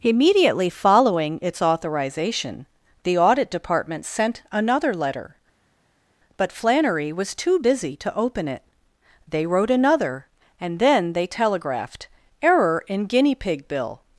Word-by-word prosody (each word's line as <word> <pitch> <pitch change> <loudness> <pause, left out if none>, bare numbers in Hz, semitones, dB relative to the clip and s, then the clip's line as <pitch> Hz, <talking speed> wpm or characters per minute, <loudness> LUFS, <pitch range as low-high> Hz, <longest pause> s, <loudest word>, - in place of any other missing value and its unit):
Immediately 240 - +4
following 190 -6 +3
its 175 0 -5
authorization 165 +2 -2 0.4
the 180 0 0
Audit 240 +8 +4
Department 165 -2 -4
sent 225 +1 -2
another 245 +6 +1
letter, 140 -5 -6 1.0
but 190 -2 -2
Flannery 230 - +1
was 190 +4 -5
too 365 +1 +1
busy 250 - -1
to - - -7
open 215 -5 -3
it. 130 -3 -8 0.7
They 155 0 -2
wrote 185 +6 +1
another 255 - +2 0.3
and 170 -1 -6
then 240 -10 +3
they 175 0 -1
telegraphed: 215 - -3 0.3
"Error 305 - +3
in 200 +1 -4
guinea 265 +6 +3
pig 165 - -6
bill. 140 -2 -7
190 Hz, 125 wpm, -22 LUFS, 165-250 Hz, 1.0 s, Immediately